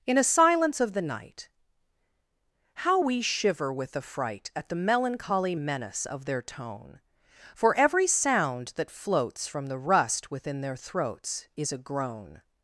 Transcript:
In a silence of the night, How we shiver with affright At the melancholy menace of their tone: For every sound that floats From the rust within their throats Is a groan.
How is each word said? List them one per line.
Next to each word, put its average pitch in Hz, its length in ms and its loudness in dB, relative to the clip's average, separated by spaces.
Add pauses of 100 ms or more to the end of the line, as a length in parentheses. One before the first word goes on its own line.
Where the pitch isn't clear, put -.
In 254 100 4
a 269 60 6
silence 330 560 6
of 220 140 0
the 196 80 -2
night, 123 480 -8 (1200)
How 370 260 2
we 254 240 2
shiver 156 520 0
with 131 240 -6
affright 120 580 -6
At - 140 -6
the 175 60 -2
melancholy 202 800 0
menace 143 520 -4
of 135 220 -8
their 131 160 -2
tone: 113 580 -14 (540)
For 226 220 4
every 320 300 4
sound 147 680 0
that 165 160 -4
floats 143 560 -2
From 139 200 -8
the 131 120 -6
rust 143 520 2
within 139 300 -6
their 135 140 -6
throats - 800 -6
Is 151 160 -4
a 139 60 -6
groan. 120 640 -8 (220)